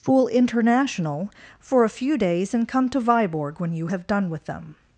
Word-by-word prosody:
Fool 260 Hz, -2 st, +4 dB
International 235 Hz, -, +1 dB, 0.3 s
for 255 Hz, -3 st, +3 dB
a 225 Hz, -, +2 dB
few 270 Hz, +8 st, -2 dB
days 190 Hz, 0 st, -1 dB
and 230 Hz, -1 st, 0 dB
come 260 Hz, 0 st, +1 dB
to 275 Hz, +2 st, -1 dB
Viborg 190 Hz, -, 0 dB
when 170 Hz, -2 st, -3 dB
you 165 Hz, 0 st, -5 dB
have 180 Hz, +1 st, -5 dB
done 200 Hz, -4 st, -1 dB
with 155 Hz, -1 st, -9 dB
them. 160 Hz, -1 st, -12 dB
210 Hz, 195 wpm, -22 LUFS, 170-245 Hz, 0.3 s, Fool